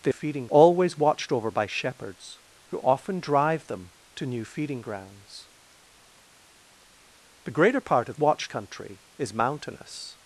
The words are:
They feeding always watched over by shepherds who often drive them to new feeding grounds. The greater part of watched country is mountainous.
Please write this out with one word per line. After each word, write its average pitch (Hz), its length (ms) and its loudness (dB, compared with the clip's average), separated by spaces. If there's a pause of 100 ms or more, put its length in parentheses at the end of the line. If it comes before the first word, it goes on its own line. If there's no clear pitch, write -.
They 139 100 2
feeding 143 380 -4
always 170 520 6
watched 151 340 0
over 113 200 0
by 104 160 0
shepherds - 720 -10 (280)
who - 120 -8
often 139 400 0
drive 151 480 0
them 92 240 -10 (240)
to - 100 -8
new 123 180 -4
feeding 143 380 -8
grounds. 101 680 -14 (2000)
The 135 60 -8
greater 202 300 4
part 123 280 0
of 113 100 -12
watched - 340 0
country 104 560 -12 (160)
is 110 160 -6
mountainous. - 840 -6 (100)